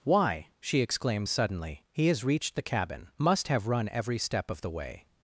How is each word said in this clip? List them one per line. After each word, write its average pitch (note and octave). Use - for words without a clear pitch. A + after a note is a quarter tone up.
"Why," C3+
she -
exclaimed G#2
suddenly, E2+
"he D#3
has B2+
reached C#3+
the C#3
cabin! F#2
Must E3+
have A2+
run A#2
every A#2
step -
of F2
the F2+
way!" D2